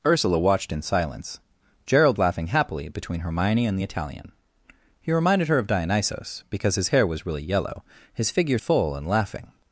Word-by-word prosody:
Ursula 90 - +4
watched 95 +3 +2
in 75 -1 -4
silence. - - -3 0.5
Gerald - - +5
laughing 85 -3 0
happily, - - -1
between 85 -1 -7
Hermione 95 +8 0
and 100 -4 -1
the 95 - -2
Italian. 85 -7 -8 0.7
He 160 - -3
reminded 170 +1 +3
her 155 -4 +4
of 110 - -1
Dionysos, 100 +1 -2
because - - -1
his - - +1
hair - - +4
was 80 +2 -6
really 75 -3 -5
yellow, - - -3 0.3
his 110 -1 0
figure 145 -10 +1
full 75 -9 0
and 70 +3 -9
laughing. 105 +1 -2
95 Hz, 175 wpm, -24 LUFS, 85-115 Hz, 0.7 s, Gerald